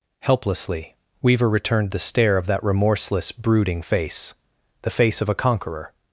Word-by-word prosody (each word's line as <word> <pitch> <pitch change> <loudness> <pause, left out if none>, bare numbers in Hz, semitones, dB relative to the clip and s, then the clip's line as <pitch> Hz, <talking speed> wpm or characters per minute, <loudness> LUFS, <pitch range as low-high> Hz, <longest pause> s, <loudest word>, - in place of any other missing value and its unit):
Helplessly, 95 - -1 0.3
Weaver 125 -2 +3
returned 105 -1 0
the 100 - -4
stare 105 +1 +4
of 90 -1 -4
that 100 -1 -2
remorseless, 100 -2 +1
brooding 110 -7 -1
face: 85 - -1 0.5
the - - -3
face 115 -3 +3
of 105 - -3
a 105 - +1
conqueror. 80 - -3
105 Hz, 145 wpm, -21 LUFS, 95-115 Hz, 0.5 s, stare